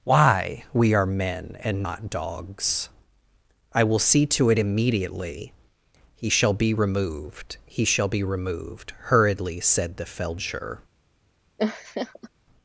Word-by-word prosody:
Why! - - +4
we 115 -2 +4
are 100 -2 +4
men, 95 -1 -4
and 100 -4 -2
not 100 +1 -7
dogs."" 95 +4 -3 0.8
I 115 - +4
will 110 0 +2
see 145 +8 +6
to 140 -5 +4
it 115 - +4
immediately, 100 -5 -2 0.6
he - - -6
shall 105 - +4
be 110 +2 +1
removed, 95 -8 -4
he 115 - -3
shall 105 -2 +3
be 100 +1 -2
removed," 95 -3 -6
hurriedly 100 -6 +2
said - - +3
the - - -8
feldsher. 85 +1 -7
100 Hz, 120 wpm, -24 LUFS, 95-110 Hz, 0.8 s, see